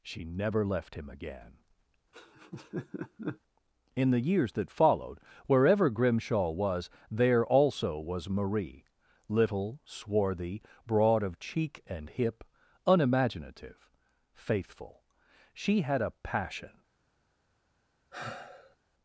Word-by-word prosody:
She - - -10
never 105 +6 -2
left 100 -1 -4
him 80 -4 -11
again. 70 0 -14 2.4
In 130 0 +3
the 120 -1 +3
years 160 - +1
that - - -3
followed, - - +3 0.3
wherever 145 +7 +6
Grimshaw 115 -6 +1
was, 90 0 -2 0.2
there 120 +1 +4
also 135 - +3
was 90 +4 -7
Marie 95 -8 -3 0.5
little, 110 +3 0
swarthy, 95 -2 -3 0.2
broad 110 -1 +4
of 90 -4 -6
cheek 160 -2 -5
and 80 -5 -10
hip, 115 -4 -3 0.4
unimaginative, 130 - +1 0.5
faithful. - - -6 0.5
She 205 +1 +1
had 140 -5 0
a - - -2
passion - - -6
110 Hz, 95 wpm, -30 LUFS, 95-130 Hz, 2.4 s, wherever